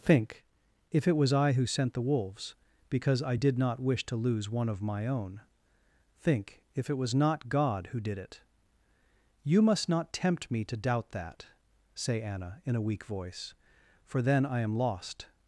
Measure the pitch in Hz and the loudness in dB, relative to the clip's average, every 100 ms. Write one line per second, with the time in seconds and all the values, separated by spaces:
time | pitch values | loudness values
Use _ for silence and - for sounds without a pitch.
0 | - 147 110 - _ _ _ _ _ 160 | 6 4 4 -12 _ _ _ _ _ 2
1 | - 151 135 139 143 131 123 - 127 - | 2 4 4 4 2 2 0 0 -2 -2
2 | 120 143 95 98 - - _ _ _ 131 | 0 0 -2 -10 -16 -16 _ _ _ -2
3 | 139 131 127 123 139 127 127 117 131 127 | 2 0 0 2 2 4 0 0 0 0
4 | - 117 123 113 104 117 117 98 104 104 | -2 -2 0 0 -2 -2 -2 -2 -4 -2
5 | 113 135 95 101 _ _ _ _ _ _ | -2 -4 -6 -12 _ _ _ _ _ _
6 | _ _ - 127 - - _ - 123 135 | _ _ 2 2 0 -16 _ -6 -4 -2
7 | 127 131 151 156 117 139 147 98 92 120 | 2 4 4 2 -2 0 2 -2 -4 -6
8 | 107 98 - - _ _ _ _ _ _ | -4 -6 -10 -18 _ _ _ _ _ _
9 | _ _ _ _ 143 185 220 202 - 165 | _ _ _ _ 2 4 6 4 2 0
10 | 165 - 185 175 - 113 107 113 123 120 | -2 -2 0 0 -2 -4 -4 -4 -2 -2
11 | - 104 82 - - _ _ _ _ - | -2 -8 -10 -14 -20 _ _ _ _ -8
12 | - 113 107 98 90 110 - 117 107 104 | -2 -2 -2 -6 -8 -8 -4 0 0 -4
13 | - 101 90 - - - _ _ _ _ | -6 -8 -8 -12 -14 -16 _ _ _ _
14 | _ 135 127 139 139 123 110 110 123 90 | _ -2 2 2 2 0 0 0 0 -2
15 | - - - _ | -10 -14 -18 _